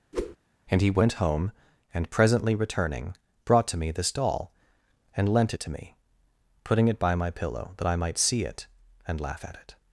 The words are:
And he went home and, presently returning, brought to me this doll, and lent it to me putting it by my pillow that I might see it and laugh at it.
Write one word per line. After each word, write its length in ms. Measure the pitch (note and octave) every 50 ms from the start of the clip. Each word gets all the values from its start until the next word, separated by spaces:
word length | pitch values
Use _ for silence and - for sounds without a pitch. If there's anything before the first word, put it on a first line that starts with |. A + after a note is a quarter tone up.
| _ _ - - - - - _ _ _ _ _ _ -
And 120 | G2+ F#2
he 80 | G2+ G2
went 240 | G2 A#2 A#2+ A#2 -
home 380 | - G2 E2 D2+ D2+ E2+ G#2 - _ _ _ _ _ _ _ -
and, 160 | F2 E2+ -
presently 440 | - - A2+ A2 A#2+ A2+ G#2+ A2+ A2
returning, 640 | G#2 A2 - - - F2 D#2 C#2+ A#1+ B1+ F2 F#2 _ _ _ _ _ _
brought 240 | - A#2+ A#2 - -
to 100 | - E2+
me 140 | D#2+ D#2+
this 200 | D#2 - F2 -
doll, 400 | - C#3 C3+ G#2+ - - - - _ _ _ _ _ _ _ _ _ _ _ _ _
and 160 | - G2+ G2+
lent 220 | G#2+ A#2 A#2 A2
it 80 | - -
to 100 | - -
me 200 | C#2+ - - - _ _ _ _ _ _ _ _ _ _ _ _ _ _ _
putting 240 | - A2+ A2+ A2+
it 120 | A2+ G#2+ -
by 160 | F#2 F2 F2
my 140 | F2 F2 F2
pillow 460 | - - - D2+ A#1+ A1+ - F2+ F#2+
that 100 | - F2+
I 120 | F2 F2
might 200 | E2+ E2+ E2+ D#2
see 280 | - - - B2 A#2 F2+
it 220 | A#1 - - - _ _ _ _ - - _ _
and 140 | - E2 D2+
laugh 240 | D2 C#2 - - -
at 120 | - -
it. 200 | - - - - _ _ _